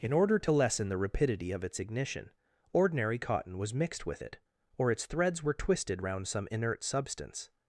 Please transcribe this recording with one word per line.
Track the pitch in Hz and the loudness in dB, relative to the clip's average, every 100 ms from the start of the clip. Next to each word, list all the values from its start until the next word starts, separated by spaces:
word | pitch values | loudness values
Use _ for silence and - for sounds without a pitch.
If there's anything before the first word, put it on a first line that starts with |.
In | 120 | 2
order | 147 202 214 | 4 4 4
to | - | 4
lessen | 147 123 - 101 | 4 4 2 0
the | 95 | 0
rapidity | 98 - 117 98 87 | 0 2 2 2 -2
of | 95 | -4
its | 90 - | -4 -6
ignition | 98 117 139 - - _ _ _ _ | -6 -4 -4 -6 -10 _ _ _ _
ordinary | 175 185 151 110 120 | 4 4 4 0 0
cotton | - 101 - 92 | 0 0 -2 -4
was | 104 | -4
mixed | 127 165 - - | -2 -2 -2 -6
with | - | -6
it, | 57 - _ _ _ - | -10 -14 _ _ _ 0
or | 127 | 2
its | 110 - | 2 -2
threads | 151 180 170 | 0 0 0
were | 147 | -2
twisted | 143 - 180 - 92 | -2 2 2 2 -2
round | 92 95 95 | -2 -4 -4
some | 107 101 | -4 -4
inert | 110 117 - | -2 -2 -2
substance. | - 135 135 - 64 - - _ | -2 -4 -4 -8 -10 -10 -14 _